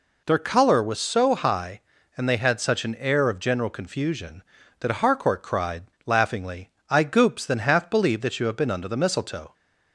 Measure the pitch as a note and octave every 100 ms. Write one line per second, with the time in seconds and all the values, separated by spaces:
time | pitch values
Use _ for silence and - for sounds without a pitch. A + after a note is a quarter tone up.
0 | _ _ - - - A#3 C4+ C3+ G#2+ G#2+
1 | - A#3 C4 A#3+ C3 F#2+ F2 G2+ _ _
2 | _ - B2+ A#2+ C3 A#2 - A#2+ A2+ A2+
3 | C3+ C#3+ C3+ F#2 B2 B2 A2+ - F#2 C#3
4 | D3 C#3 E2+ E2+ _ _ _ _ A#2 A2
5 | A#3+ C4+ B2+ F#2+ - G2+ F2 E2+ F#2 _
6 | - A2+ A2+ G#2+ F#2 F2+ G2 _ _ C#3+
7 | D3 A3+ A#3+ - - A#2+ A#2 E3 - A3
8 | F#3 A2 B2 - A#2 A2 C#3 F#2 F#2+ A#2
9 | F3+ B2 - E2+ D#2 _ _ _ _